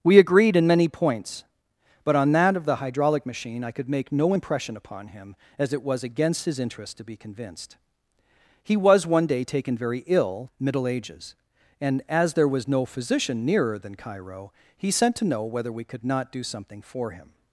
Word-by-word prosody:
We 180 Hz, +4 st, +8 dB
agreed 200 Hz, +3 st, +8 dB
in 165 Hz, -1 st, +5 dB
many 170 Hz, 0 st, +5 dB
points; 150 Hz, -, -3 dB, 0.6 s
but 150 Hz, 0 st, +2 dB
on 140 Hz, +1 st, +4 dB
that 180 Hz, +5 st, +5 dB
of 180 Hz, -4 st, -5 dB
the 145 Hz, -2 st, +1 dB
hydraulic 145 Hz, +2 st, -1 dB
machine 120 Hz, -1 st, -8 dB
I 115 Hz, -, -7 dB
could 135 Hz, +2 st, -9 dB
make 140 Hz, -2 st, -3 dB
no 155 Hz, +6 st, +2 dB
impression 150 Hz, -, -3 dB
upon 100 Hz, 0 st, -15 dB
him, 100 Hz, -2 st, -19 dB, 0.2 s
as 145 Hz, 0 st, -2 dB
it 145 Hz, -, -3 dB
was 130 Hz, -2 st, -3 dB
against 155 Hz, +7 st, -2 dB
his 160 Hz, -6 st, -3 dB
interest 110 Hz, -5 st, -8 dB
to 115 Hz, -, -16 dB
be 110 Hz, -2 st, -14 dB
convinced. 105 Hz, -4 st, -14 dB, 0.9 s
He 215 Hz, 0 st, +1 dB
was 195 Hz, -3 st, +6 dB
one 165 Hz, 0 st, +3 dB
day 125 Hz, -4 st, -1 dB
taken 130 Hz, -2 st, -3 dB
very 120 Hz, +1 st, -5 dB
ill; 130 Hz, -, 0 dB
middle 135 Hz, -1 st, -2 dB
ages 125 Hz, -4 st, -7 dB, 0.5 s
and 135 Hz, -1 st, -1 dB
as 165 Hz, 0 st, +2 dB
there 150 Hz, -2 st, +3 dB
was 135 Hz, -2 st, -3 dB
no 135 Hz, -2 st, 0 dB
physician 125 Hz, -, -3 dB
nearer 120 Hz, -, +1 dB
than 100 Hz, 0 st, -15 dB
Cairo, 95 Hz, -1 st, -14 dB, 0.2 s
he 195 Hz, -, -3 dB
sent 235 Hz, +5 st, +3 dB
to 225 Hz, -, -2 dB
know 110 Hz, -, -1 dB
whether 120 Hz, +1 st, -5 dB
we 115 Hz, 0 st, -10 dB
could 125 Hz, 0 st, -14 dB
not 130 Hz, -1 st, -3 dB
do 130 Hz, -1 st, -8 dB
something 105 Hz, -2 st, -10 dB
for 120 Hz, -2 st, -8 dB
him. -, -, -20 dB
130 Hz, 200 wpm, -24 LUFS, 115-165 Hz, 0.9 s, We